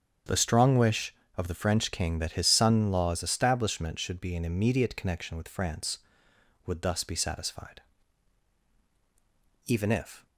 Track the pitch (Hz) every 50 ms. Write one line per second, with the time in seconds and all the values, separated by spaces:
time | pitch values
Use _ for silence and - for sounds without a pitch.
0 | _ _ _ _ _ - - - - - 117 117 123 139 131 123 117 110 107 -
1 | - - _ _ _ _ _ - 90 87 85 - - 104 107 110 - - - -
2 | 90 82 82 80 80 78 - 92 87 - - - 113 110 113 110 107 101 95 90
3 | 87 87 85 - - - - - 131 123 127 123 113 101 - - 82 80 78 -
4 | - - 92 90 - 90 87 85 85 82 85 90 107 120 127 131 123 - - -
5 | - 95 87 - - - 82 80 80 - - - 95 82 78 82 - - - -
6 | _ _ _ _ _ _ _ _ _ _ _ _ _ - 87 82 - 90 85 -
7 | - - 85 - - 85 - - - - - - - - - - _ _ _ _
8 | _ _ _ _ _ _ _ _ _ _ _ _ _ _ _ _ _ _ _ _
9 | _ _ _ _ _ _ _ _ _ _ _ _ _ - 123 104 104 101 117 85
10 | - - - - _ _ _